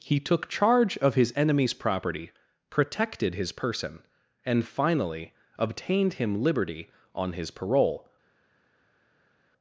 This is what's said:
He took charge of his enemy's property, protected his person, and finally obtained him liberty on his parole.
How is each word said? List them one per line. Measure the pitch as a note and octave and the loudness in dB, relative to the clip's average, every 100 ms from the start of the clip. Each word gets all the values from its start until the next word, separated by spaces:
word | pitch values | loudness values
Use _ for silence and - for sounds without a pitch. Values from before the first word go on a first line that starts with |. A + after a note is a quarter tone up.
He | - C#3+ | 0 -2
took | - E3+ - | 2 0 0
charge | - G#3+ B3 A3+ - | 0 4 4 4 2
of | C#3 | 2
his | B2+ A#2+ | 4 2
enemy's | C#3+ D3+ C#3+ B2+ | 2 2 4 2
property, | - A2+ F#2+ F2+ D#2+ E2 _ _ _ _ | 0 -2 0 -2 -6 -10 _ _ _ _
protected | - C#3+ - A3+ - G2 | -2 -2 -2 -4 0 -2
his | F#2 F2 | -2 -6
person, | - B2+ - D2+ E2 _ _ _ _ | -4 -6 -6 -8 -12 _ _ _ _
and | - A#2+ | 0 0
finally | A2 - D3+ D#3+ F2+ E2 E2 _ _ - | 0 -2 0 0 -2 -6 -10 _ _ -4
obtained | A2 - - F#3+ F#3+ | -4 -4 -2 0 0
him | - A2+ G2+ | 0 -2 0
liberty | C#3 C3+ F2 D#2+ - _ _ | 0 0 -2 -6 -14 _ _
on | - F#2 | -4 -4
his | F2+ E2 | -4 -8
parole. | - F#2 C#3 G2+ D2 - _ _ _ _ _ _ _ _ _ _ _ _ _ _ _ | -6 -2 2 2 -2 -12 _ _ _ _ _ _ _ _ _ _ _ _ _ _ _